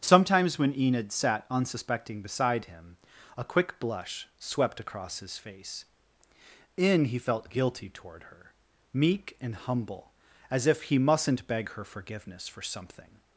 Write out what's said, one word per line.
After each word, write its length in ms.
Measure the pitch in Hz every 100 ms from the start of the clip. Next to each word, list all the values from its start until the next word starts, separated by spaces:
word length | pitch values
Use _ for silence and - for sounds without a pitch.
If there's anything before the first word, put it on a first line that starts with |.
Sometimes 560 | - 180 190 190 180 147
when 200 | 139 139
Enid 340 | 131 123 104
sat 340 | - 131 107 -
unsuspecting 720 | 127 127 117 - 117 - 104
beside 440 | 98 - 127 120 101
him, 320 | 85 85 87 _ - - -
a 60 |
quick 360 | 123 175 180 -
blush 480 | 117 101 87 - - _
swept 400 | - - 123 -
across 400 | - 104 92 -
his 180 | 95 -
face 500 | 110 95 95 - - _ _ _ _ _ - - _ -
in 280 | 185 180 139
he 120 | 120
felt 320 | - 110 -
guilty 400 | 120 131 - 98
toward 340 | - 90 82
her, 300 | - 87 - _ _ _ _
meek 420 | 127 156 202 - -
and 140 | 123 101
humble, 560 | - 123 104 95 - _ _ _ -
as 180 | 131 135
if 160 | 156
he 140 | - 139
mustn't 480 | 135 151 - 127 -
beg 240 | 113 104
her 120 | -
forgiveness 640 | 101 104 95 107 - 87 -
for 140 | -
something. 580 | - 104 90 - 90 98 _